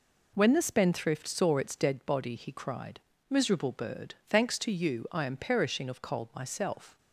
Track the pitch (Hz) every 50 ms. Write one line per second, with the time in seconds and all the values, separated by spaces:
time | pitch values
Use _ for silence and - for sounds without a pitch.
0 | _ _ _ _ _ _ _ 196 202 220 269 339 330 - - 226 190 180 170 -
1 | - 165 156 - - - - - 185 170 147 139 135 - - _ - 139 135 127
2 | _ - 147 135 123 120 120 - - - 135 - - 143 127 - 113 110 107 -
3 | _ _ _ _ _ _ 269 277 247 - 196 143 - 131 117 - 120 107 - -
4 | 107 - - _ _ _ - 214 240 240 - - - 240 202 165 180 156 127 113
5 | 117 - - 170 147 127 135 - - - 247 233 165 127 - - 135 127 127 -
6 | - - 143 117 117 - _ - 127 - - - 202 160 - - - - - _
7 | _ _